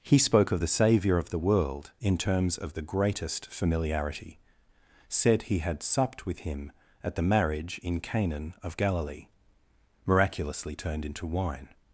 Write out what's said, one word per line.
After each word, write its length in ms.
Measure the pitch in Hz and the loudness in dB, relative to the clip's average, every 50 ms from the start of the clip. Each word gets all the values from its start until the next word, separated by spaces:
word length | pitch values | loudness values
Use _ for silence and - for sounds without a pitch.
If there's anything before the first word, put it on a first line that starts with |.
| _ | _
He 140 | - 147 | 6 6
spoke 340 | 135 - - - 107 101 - | 6 6 6 6 6 6 4
of 100 | 95 85 | 2 0
the 80 | 85 | 0
Saviour 500 | - - - 110 110 113 107 90 98 90 | -2 2 2 4 6 6 4 4 4 2
of 120 | 87 80 - | 2 2 -2
the 100 | - 82 | -4 -2
world 520 | 82 95 104 98 80 69 67 73 73 - _ _ | 2 2 4 4 2 0 -4 -8 -12 -16 _ _
in 180 | 123 101 92 | 0 0 0
terms 400 | 85 - 101 95 92 92 90 - | 2 2 0 2 2 2 0 -2
of 160 | - - 80 - | -4 -8 -8 -8
the 80 | 80 | -8
greatest 680 | 78 78 - 95 101 104 101 - 82 78 - - - | -8 -4 -2 0 0 0 0 -2 -6 -6 -8 -10 -10
familiarity; 920 | - - - 92 85 82 82 82 78 78 76 73 76 71 - - - - - _ _ _ _ _ _ _ _ _ _ _ _ _ _ | -12 -6 -2 0 0 2 2 0 0 -2 -2 -2 -4 -6 -8 -14 -16 -18 -20 _ _ _ _ _ _ _ _ _ _ _ _ _ _
said 340 | - - - 120 113 104 - | -6 2 4 4 4 4 2
he 160 | - 101 87 | 0 -2 0
had 240 | 80 92 80 - - | 0 -2 -4 -4 -6
supped 420 | - - 139 131 123 - - - | -4 0 0 0 0 -2 -8 -8
with 140 | 98 85 - | -8 -8 -6
him 320 | - 85 73 71 71 73 _ _ _ _ _ _ - | -6 -6 -6 -6 -8 -12 _ _ _ _ _ _ -8
at 120 | 82 - | -6 -2
the 60 | - | 0
marriage 600 | 82 92 104 107 92 78 78 76 78 85 - - | 2 4 4 4 4 2 0 -4 -6 -8 -10 -8
in 200 | - 87 87 82 | -4 -4 -4 -4
Canaan 520 | - - - 113 104 87 76 73 78 80 - - | -4 -2 -2 0 0 0 -2 -4 -6 -10 -12 -10
of 160 | - 87 80 | -10 -10 -4
Galilee, 520 | - 101 98 95 85 76 71 71 - - _ _ _ _ _ _ _ _ _ _ _ _ _ _ _ _ | -2 0 0 0 -2 -2 -4 -8 -12 -16 _ _ _ _ _ _ _ _ _ _ _ _ _ _ _ _
miraculously 720 | - 95 92 98 95 - - 82 73 73 - - 78 76 | 2 4 4 4 2 0 -4 -6 -6 -6 -6 -8 -8 -10
turned 300 | - - 85 76 76 76 | -6 -6 -4 -4 -4 -4
into 220 | 73 73 - - | -6 -6 -6 -6
wine. 420 | 80 80 90 95 82 69 65 69 - - _ _ _ | -4 -2 -2 -2 -2 -4 -8 -12 -18 -20 _ _ _